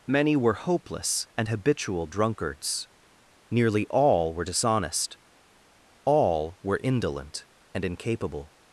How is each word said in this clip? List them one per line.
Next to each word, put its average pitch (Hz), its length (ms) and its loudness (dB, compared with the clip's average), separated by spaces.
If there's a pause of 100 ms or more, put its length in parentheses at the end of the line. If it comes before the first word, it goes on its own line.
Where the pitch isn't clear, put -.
Many 147 280 4
were 117 200 4
hopeless - 720 -4 (100)
and 117 120 0
habitual 107 580 0
drunkards. 95 840 -4 (640)
Nearly 110 400 2
all 92 440 4
were 85 120 -4
dishonest. 98 760 -2 (880)
All 90 580 2
were 98 180 0
indolent 80 680 -2 (280)
and 98 100 -2
incapable. 87 720 -6 (180)